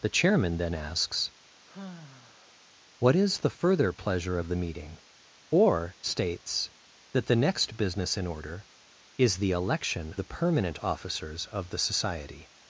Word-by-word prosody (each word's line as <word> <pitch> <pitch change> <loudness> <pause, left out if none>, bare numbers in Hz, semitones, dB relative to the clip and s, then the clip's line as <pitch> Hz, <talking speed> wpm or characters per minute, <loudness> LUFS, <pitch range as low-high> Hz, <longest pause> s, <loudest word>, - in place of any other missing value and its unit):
The - - 0
chairman 85 -1 +4
then 85 0 -2
asks, 80 +1 0 1.7
"What 125 +6 +6
is 200 +1 +3
the - - +3
further 175 - +2
pleasure 90 0 -2
of 85 -1 -4
the 90 - -2
meeting?" 80 -3 -7 0.5
or 85 +2 +4
states 85 -1 -1 0.4
that - - +1
the 120 - +4
next 125 - +2
business 95 -4 -1
in 95 -3 -3
order 80 +4 -9 0.5
is 115 -8 +4
the 100 -1 0
election 90 -1 -2
the 95 - -4
permanent 155 - -1
officers 80 +2 -4
of 100 -4 -7
the - - -7
society. - - -2
90 Hz, 135 wpm, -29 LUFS, 85-105 Hz, 1.7 s, What